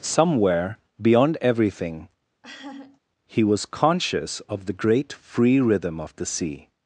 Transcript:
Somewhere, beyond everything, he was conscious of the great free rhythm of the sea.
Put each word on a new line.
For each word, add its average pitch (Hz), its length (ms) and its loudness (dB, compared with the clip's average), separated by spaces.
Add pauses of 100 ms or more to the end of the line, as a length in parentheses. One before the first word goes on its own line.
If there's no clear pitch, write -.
Somewhere, 104 760 2 (200)
beyond 117 420 4
everything, 95 640 -2 (1200)
he - 160 0
was 104 240 0
conscious 151 720 -2 (100)
of 98 160 -8
the 98 80 -6
great 113 400 0
free 123 460 0
rhythm 92 420 0
of 78 140 -14
the 90 100 -8
sea. 76 460 -8 (140)